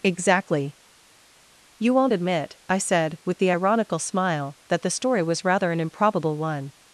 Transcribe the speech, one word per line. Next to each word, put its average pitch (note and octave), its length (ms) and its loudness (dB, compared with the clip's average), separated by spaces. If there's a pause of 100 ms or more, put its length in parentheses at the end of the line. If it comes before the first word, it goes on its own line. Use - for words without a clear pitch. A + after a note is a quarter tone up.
"Exactly." F3 720 0 (1000)
"You A#3+ 160 2
won't C4 200 4
admit," F3 460 -2 (100)
I F#3+ 100 0
said, E3 480 0
with F3+ 120 -2
the F#3 140 2
ironical F#3+ 500 0
smile, D#3 580 -2 (120)
"that F3 120 0
the F3+ 100 -2
story B3 320 0
was E3 200 -2
rather F#3 280 0
an E3 100 -2
improbable D#3+ 560 0
one." D3+ 360 -6 (200)